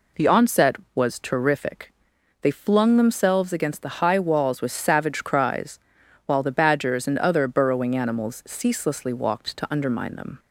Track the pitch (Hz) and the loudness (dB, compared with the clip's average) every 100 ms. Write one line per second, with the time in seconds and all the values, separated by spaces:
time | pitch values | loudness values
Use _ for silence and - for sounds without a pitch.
0 | _ - 151 190 240 - 143 - _ - | _ -2 4 4 4 4 2 2 _ -2
1 | 123 - - 127 131 143 - - - _ | -2 -2 -6 -2 0 0 -4 -10 -20 _
2 | _ _ _ _ 147 - - 208 226 233 | _ _ _ _ -2 0 2 4 6 4
3 | 233 - 190 190 185 170 151 151 143 - | 4 2 2 2 0 -2 -4 -4 -12 -2
4 | 170 190 170 151 135 127 127 - - 151 | 2 2 2 2 0 -2 -6 -4 2 2
5 | 151 - - 143 127 - - - _ _ | 0 -6 -2 0 0 -2 -8 -16 _ _
6 | _ _ - 139 135 131 156 151 131 127 | _ _ -2 0 0 2 2 2 0 -2
7 | 143 143 170 165 135 139 131 127 123 127 | -2 0 0 0 0 2 2 0 -2 -2
8 | 120 113 110 - - - 240 233 156 139 | -2 -4 -6 -8 -16 -4 -4 -2 -4 -4
9 | 127 123 117 107 - - - 151 135 113 | -6 -4 -4 -4 -8 -10 -6 -4 -2 -4
10 | 95 - - - _ | -6 -10 -14 -14 _